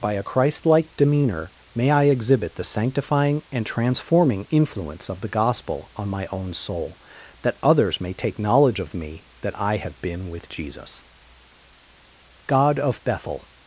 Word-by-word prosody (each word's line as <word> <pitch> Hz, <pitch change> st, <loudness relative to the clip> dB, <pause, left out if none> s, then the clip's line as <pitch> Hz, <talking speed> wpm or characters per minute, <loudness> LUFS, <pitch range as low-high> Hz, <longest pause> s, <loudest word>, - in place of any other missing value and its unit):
By 105 Hz, -, -1 dB
a 100 Hz, -1 st, -3 dB
Christ 130 Hz, +8 st, +2 dB
like 160 Hz, -1 st, +4 dB
demeanor 140 Hz, -, +2 dB, 0.2 s
may 120 Hz, +4 st, +1 dB
I 145 Hz, -1 st, +5 dB
exhibit 135 Hz, -3 st, +3 dB
the -, -, -7 dB
sanctifying 140 Hz, +5 st, +1 dB
and 120 Hz, -5 st, -3 dB
transforming 125 Hz, -, +2 dB
influence 100 Hz, -, -1 dB
of 95 Hz, 0 st, -8 dB
the 110 Hz, -, -5 dB
Gospel 110 Hz, +3 st, -1 dB
on 105 Hz, -2 st, -6 dB
my 95 Hz, 0 st, -5 dB
own 95 Hz, -2 st, -7 dB
soul, -, -, -1 dB, 0.4 s
that -, -, -1 dB
others -, -, +4 dB
may 90 Hz, 0 st, -6 dB
take -, -, -4 dB
knowledge 120 Hz, +3 st, +4 dB
of 85 Hz, -6 st, -6 dB
me 80 Hz, -2 st, -9 dB, 0.2 s
that -, -, -6 dB
I 105 Hz, +1 st, 0 dB
have -, -, -10 dB
been 90 Hz, 0 st, -6 dB
with 85 Hz, 0 st, -11 dB
Jesus. -, -, -9 dB, 1.4 s
God 140 Hz, +1 st, +4 dB
of 135 Hz, -5 st, -2 dB
Bethel! -, -, -5 dB
115 Hz, 160 wpm, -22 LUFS, 95-145 Hz, 1.4 s, I